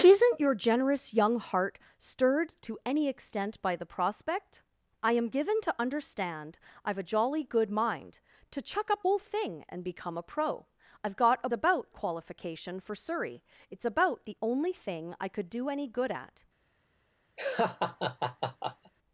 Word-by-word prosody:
Isn't 475 +3 +10
your 280 -2 +5
generous 250 +5 +3
young 225 +2 +5
heart 190 -2 0 0.2
stirred 280 +6 +3
to 225 -2 -6
any 290 +4 +2
extent 215 -5 -4
by 185 -3 +1
the 175 0 -9
prospect? 210 - -2 0.4
I 225 +1 +5
am 235 -1 +3
given 360 - +1
to 330 -6 0
understand' 190 - -3 0.3
'I've 205 -1 -1
a 190 -3 -6
jolly 245 +9 +2
good 230 -5 +2
mind 220 +3 -1 0.3
to 275 - -6
chuck 420 +2 -2
up 410 -2 +1
whole 395 +2 +4
thing 410 - -4
and 180 - -9
become 175 -1 -6
a - - -4
pro. 305 - -2 0.4
I've 205 -2 -3
got 245 +1 +7
a - - +1
about 335 +10 +3
qualification 170 +2 -6
for 210 +3 -8
Surrey. 330 +11 -4 0.2
It's - - -11
about 335 - +3
the 210 - -11
only 265 +11 +1
thing 175 - -8
I 190 - -2
could 190 -2 -6
do 245 +4 -3
any 285 0 -2
good 250 +2 -1
at.' - - -8
235 Hz, 155 wpm, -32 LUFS, 195-300 Hz, 0.4 s, Isn't